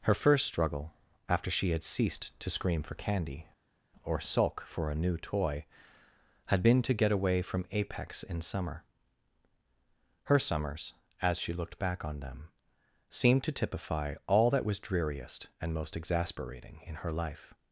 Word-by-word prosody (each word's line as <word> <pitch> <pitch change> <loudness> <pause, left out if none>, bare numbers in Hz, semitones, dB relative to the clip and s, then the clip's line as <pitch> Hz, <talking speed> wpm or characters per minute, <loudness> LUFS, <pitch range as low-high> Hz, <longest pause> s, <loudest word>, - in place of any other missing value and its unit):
Her 105 - +5
first 145 +4 +5
struggle 75 -1 -1 0.4
after - - 0
she 95 - +2
had 80 -1 -1
ceased - - +4
to - - -3
scream 85 -4 +1
for 75 - -10
candy, 80 -7 -4 0.6
or - - -2
sulk - - +2
for 80 -2 -5
a 75 - -4
new 85 +1 -1
toy 80 -6 -3 0.8
had 95 -2 +1
been 120 +6 +6
to 130 - +1
get 105 -1 +2
away 95 -2 +2
from 90 0 -4
Apex 105 -1 -2
in 85 -1 -6
summer. 90 -4 -1 1.4
Her 145 - +5
summers, 75 - +1 0.3
as 90 -1 +2
she 85 - -2
looked 85 0 -7
back 90 -3 -3
on 75 -1 -6
them, 70 +4 -12 0.6
seemed 130 +2 +6
to - - -1
typify 75 -1 -3
all 110 +4 +6
that 135 -4 +1
was 105 -2 +1
dreariest 75 - -3
and 80 0 -3
most 80 -1 -5
exasperating 80 -7 -4
in 80 - -11
her 85 0 -6
life. 80 -2 -7
85 Hz, 160 wpm, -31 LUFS, 75-100 Hz, 1.4 s, been